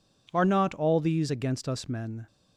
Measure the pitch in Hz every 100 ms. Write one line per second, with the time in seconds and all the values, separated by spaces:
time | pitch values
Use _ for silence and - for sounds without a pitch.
0 | _ _ - 170 185 196 190 - 156 165
1 | 156 160 147 131 131 131 - 127 - 117
2 | 113 113 110 _ _